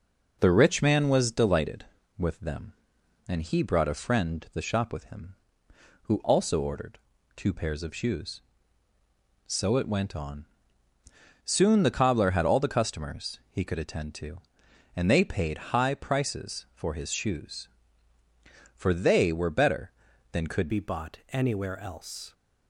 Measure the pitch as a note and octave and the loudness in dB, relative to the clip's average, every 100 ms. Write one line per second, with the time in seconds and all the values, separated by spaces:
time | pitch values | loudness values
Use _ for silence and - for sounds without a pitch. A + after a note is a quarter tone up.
0 | _ _ _ _ F#2+ F2+ D#3+ - D3 D3 | _ _ _ _ 6 8 6 4 2 4
1 | C#3+ C3+ A#2+ - A2 E2+ D2 D2+ - _ | 4 2 2 2 4 4 0 -8 -18 _
2 | _ - E2+ - E2 C#2 - _ _ _ | _ -4 -4 -2 -8 -8 -10 _ _ _
3 | _ _ - F2 D#2+ E3+ C3+ F2 D2+ D2+ | _ _ -6 -6 -2 -2 2 2 2 -2
4 | - A#2+ E2+ E2 - E2+ - A2+ A#2 D#2 | -2 0 0 -4 -6 -8 -2 -2 -2 -8
5 | - D2 E2+ - _ _ _ - - _ | -10 -16 -16 -20 _ _ _ -20 -20 _
6 | - A2 - D3 - E2 C#2+ - - - | -4 0 4 4 4 -2 -2 -6 -10 -16
7 | _ _ _ - G2+ F2 D#2+ D2+ E2 - | _ _ _ -2 -2 0 -4 -4 -6 -4
8 | A#2+ E2 - - _ _ _ _ _ _ | -4 -4 -8 -16 _ _ _ _ _ _
9 | _ _ _ _ _ - G2 C3 - G2+ | _ _ _ _ _ -2 2 2 0 -2
10 | G2 - C#2+ D2 D2+ _ _ _ _ _ | -2 -6 -8 -10 -14 _ _ _ _ _
11 | - _ - _ - - G3 A3 D3 - | -20 _ -20 _ -6 2 4 6 4 4
12 | C3 A#2+ F#2+ F#2 D#2+ A#2+ C#3+ - A2 - | 4 4 4 4 4 2 2 0 -2 -4
13 | C#2+ - - - _ - F2+ D#2 D#2 E2 | -10 -10 -12 -16 _ -6 -4 -6 -6 -8
14 | D2+ - D2+ E2 _ _ _ _ _ - | -10 -10 -12 -14 _ _ _ _ _ -2
15 | F2 D3 - - D#2+ D2+ - A#2+ C3 C#3 | 4 4 2 -2 -4 -4 -2 0 0 -2
16 | - C#3 C#3+ - - - - _ E2+ D2+ | -2 -2 -2 -8 -12 -14 -16 _ -6 -6
17 | - - A2+ D#2 - - - _ _ _ | -6 -4 -4 -6 -10 -16 -18 _ _ _
18 | _ _ _ _ - - - _ G2 F2 | _ _ _ _ -20 -20 -20 _ 0 2
19 | A#2+ G#3+ F#2 E2 E2+ D#2 C#3 D#2+ - _ | 4 4 4 2 -2 2 0 0 -8 _
20 | _ _ _ F2 D#2+ - D#2+ G#2+ - E2+ | _ _ _ -4 -2 -2 -2 -4 -4 -8
21 | D#2 - _ C3+ B2+ G2+ G2 F#2+ G2+ D#2+ | -8 -16 _ -2 0 -2 -4 -8 -10 -12
22 | - - - _ _ _ | -14 -14 -16 _ _ _